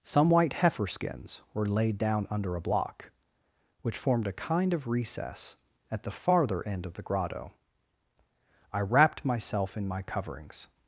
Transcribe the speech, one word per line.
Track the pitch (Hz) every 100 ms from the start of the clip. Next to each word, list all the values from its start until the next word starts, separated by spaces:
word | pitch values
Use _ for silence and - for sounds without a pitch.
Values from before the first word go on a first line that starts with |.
"Some | - 147 160
white | 170 170
heifer | - 175 - 101
skins | - - 60 - - _
were | 107
laid | 104 104 113 101
down | 110 107 101
under | 107 98
a | 87
block | 85 101 - - - _ _ _ _ _ _ _
which | 120 -
formed | - 120 104
a |
kind | - - 165 185
of | 170 123
recess | 120 117 - - - - - _ _ _
at | 110
the | -
farther | - - 180 127 90 -
end | 95
of | 90
the | 87
grotto. | - 98 87 - 65 _ _ _ _ _ _ _ _ _ _ _ _
I | 101
wrapped | 98 123 156 -
myself | 135 117 - 104 95 110
in | 95
my | 92
coverings | 92 101 92 69 76 - - _